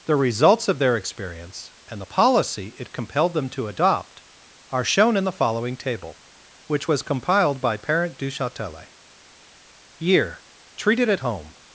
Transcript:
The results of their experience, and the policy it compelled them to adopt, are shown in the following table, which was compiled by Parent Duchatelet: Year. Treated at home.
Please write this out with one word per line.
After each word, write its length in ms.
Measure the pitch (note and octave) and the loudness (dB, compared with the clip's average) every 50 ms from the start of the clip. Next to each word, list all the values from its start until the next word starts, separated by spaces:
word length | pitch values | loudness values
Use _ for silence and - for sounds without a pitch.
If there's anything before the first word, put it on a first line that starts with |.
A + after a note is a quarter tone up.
| _ | _
The 100 | - D3+ | 2 2
results 520 | C#3 C3+ B2+ A2 G#2 C#3 F3 G#3+ - - | 2 2 2 2 6 6 6 6 6 2
of 120 | - F3 C3 | -2 0 2
their 180 | C#3 B2+ A#2+ | 2 2 2
experience, 760 | G#2+ - - - - G2+ F2+ F2 E2 E2+ F#2 - - - - - - - | 0 -2 -8 -10 -8 -10 -10 -10 -12 -14 -14 -16 -16 -18 -18 -20 -20 -16
and 140 | - A#2 G2+ | -14 -12 -12
the 60 | F#2 | -12
policy 680 | - - - G#3 B3+ C4 G#3 C#3 - - - F#2+ G2+ - - | -4 2 2 4 4 4 2 0 0 -6 -8 -10 -12 -10 -12
it 140 | B2 - - | -14 -10 -8
compelled 400 | - A#2+ - - C#3+ D#3+ F3 D#3+ | -8 -8 -2 0 0 0 2 0
them 160 | D3+ C3+ C3 | -2 -4 -4
to 180 | - - A#2 | -4 -6 -6
adopt, 560 | G#2 G2+ - E3 F#3+ D#3+ F#2 - - - - - - - - - - - - - - | -6 -2 0 2 2 2 0 -2 -10 -20 -20 -20 -20 -20 -20 -20 -20 -20 -20 -12 -4
are 140 | - B2+ A#2+ | -4 -2 -2
shown 320 | - - G3 G#3 A#3+ A3+ | 0 4 4 4 4 4
in 80 | G3 F#3+ | 2 0
the 120 | F#3+ F3 | -2 0
following 380 | - C#3 A2+ A2+ A#2 A#2 B2 B2+ | 0 0 0 0 -2 -4 -4 -6
table, 460 | - - C3+ A#2+ G#2 - E2 D#2+ - - - - - - - - - - | -6 -4 -6 -6 -6 -8 -14 -14 -16 -20 -20 -20 -20 -20 -20 -20 -20 -6
which 220 | - D3+ C#3+ - | -4 -4 -2 0
was 160 | - D3+ C3+ | 0 0 0
compiled 600 | - - D3 B2+ - - F#3 G3+ F#3 D3 C#3 C3 | 0 -2 -4 -2 0 2 2 4 4 2 0 0
by 160 | B2+ A#2+ G#2+ G#2+ | -2 -2 -2 -2
Parent 400 | - - D#3 E3 F3 E3+ C#3 - | -2 -2 0 0 0 -2 -6 -6
Duchatelet: 720 | C3+ C3+ C3 - C3+ B2 - - A2 F2 D2+ D#2 E2 - - - - - - - - - - - - - - - - - - - - - - | -8 -8 -4 -4 -6 -6 -4 -8 -8 -8 -10 -14 -18 -20 -20 -20 -20 -20 -20 -20 -20 -20 -20 -20 -20 -20 -20 -20 -20 -20 -20 -20 -20 -20 -12
Year. 480 | - D#3+ F3 F#3+ D#3 G#2+ E2+ E2 - - - - - - - - | -4 2 4 4 4 4 0 -6 -14 -20 -20 -20 -20 -20 -20 -16
Treated 320 | - - G#3 A3+ A3 B3 A3 | -2 0 2 2 2 2 0
at 120 | G3+ - | 0 0
home. 360 | B2+ B2 G#2+ F2 D2+ D2 - - - - | 0 -4 -4 -4 -8 -14 -18 -20 -20 -20